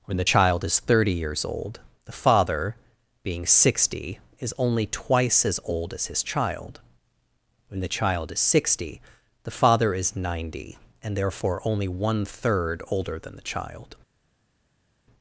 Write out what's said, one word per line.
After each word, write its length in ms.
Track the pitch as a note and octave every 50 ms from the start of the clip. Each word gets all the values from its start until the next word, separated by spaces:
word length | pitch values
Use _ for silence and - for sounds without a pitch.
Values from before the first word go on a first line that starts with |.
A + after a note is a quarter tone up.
| _
When 120 | - G2
the 80 | F2+
child 420 | F#2 - - A2 F#2+ F2+ F2 E2+ -
is 140 | E2+ - -
thirty 340 | - - A#2+ A2+ G#2+ G2+
years 320 | F2+ E2+ D#2+ D2+ D2+ - -
old, 360 | E2+ D#2 D#2+ E2 G#2 A2+ - - - _ _ _
the 60 | -
father, 640 | - - - C3+ A#2 G#2 F#2 F2+ E2 D2 D#2+ G#2 - - _ _ _ _ _ _ _ _
being 220 | _ G2 E2+ E2+ E2+
sixty, 760 | - - - - C3+ - - - - - D#2+ D2+ D#2+ G2+ - - _ _ _
is 160 | C3 A#2 -
only 300 | - C3 B2 A#2 A#2 A2
twice 580 | - - - - - C3 B2 B2+ A#2 - - -
as 160 | G#2 F2+ - -
old 280 | - E2+ E2 E2+ E2+
as 140 | D#2+ - -
his 160 | - D#2 -
child. 580 | - - - D3+ B2 G2 E2 E2 E2+ E2+ - - - - _ _ _ _ _ _ _ _ _ _ _ _ _ _ _ _
When 120 | G2+ F#2+
the 80 | F#2 F2
child 440 | - - A2 G2 F#2 F2 D#2+ D#2
is 80 | - -
sixty 600 | - - - D#3 - - - - F2+ D2+ - - - - - _ _ _ _ _ _
the 60 | -
father 440 | - - - A#2+ A#2 A2+ A#2 G#2+ F2+
is 220 | F#2+ F#2 - -
ninety, 600 | G2 F2+ F2 F2 E2 E2 D#2+ - C#2 - - - - - _ _ _
and 140 | - A2 G2+
therefore 440 | F#2+ G2 G2 - - - G2 F2 F#2+ -
only 240 | A2+ A2 G2+ G2+ F#2
one 360 | F2+ F2+ G#2 A2 A2 G#2+ G2+
third 580 | - - - - A#2+ G#2+ F#2 E2+ E2 E2 D#2+ - -
older 300 | G#2 F#2+ F2+ - D#2+ E2
than 180 | - E2+ F2
the 60 | -
child. 540 | - - - F#2 F2 - D#2+ E2 - - - - - _ _ _ _ _ _ _ _ _ _ _ _ _ _ _ _ _ _ _ _ _ _ _